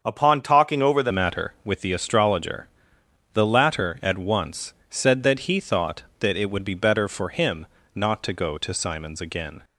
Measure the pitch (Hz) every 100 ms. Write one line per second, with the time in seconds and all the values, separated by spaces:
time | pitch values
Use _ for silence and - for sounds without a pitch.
0 | 113 - 147 147 - 143 151 147 139 143
1 | 123 95 90 85 - _ 107 95 95 90
2 | - 113 107 92 - - - _ _ _
3 | _ _ _ 110 107 117 151 - 90 82
4 | 95 95 92 107 78 - - _ _ -
5 | 135 127 131 135 - 190 - 95 82 -
6 | - _ 107 92 104 98 98 90 107 107
7 | 101 - 92 - 160 80 80 _ _ -
8 | 107 107 - 90 85 76 - 92 92 80
9 | 78 80 80 87 78 78 _